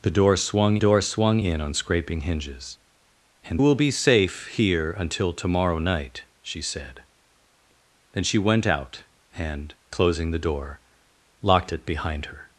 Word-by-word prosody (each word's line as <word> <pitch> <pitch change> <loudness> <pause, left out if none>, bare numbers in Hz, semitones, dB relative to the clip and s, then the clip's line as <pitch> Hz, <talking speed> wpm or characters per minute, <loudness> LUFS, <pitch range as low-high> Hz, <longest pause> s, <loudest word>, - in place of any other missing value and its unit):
The - - 0
door 100 -1 +5
swung 105 +2 +2
door 105 -1 +5
swung 110 +2 +2
in 85 -7 -1
on 75 -1 -5
scraping 85 +1 -2
hinges, 70 -3 -7 0.7
and - - -6
will 145 +1 +6
be 145 -1 +2
safe 95 -6 +3
here 85 -8 0
until 90 0 -3
tomorrow 90 -2 -1
night," 80 -6 -4 0.2
she - - -9
said. - - -7 1.1
Then 95 - -3
she 95 +5 +1
went 110 +1 +2
out, 70 -10 -2 0.3
and, 75 -2 -8 0.2
closing 85 -2 0
the 85 - -3
door, 70 -3 -5 0.6
locked 90 -3 +3
it 80 - -8
behind 75 -2 -5
her. - - -17
90 Hz, 150 wpm, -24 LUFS, 80-105 Hz, 1.1 s, will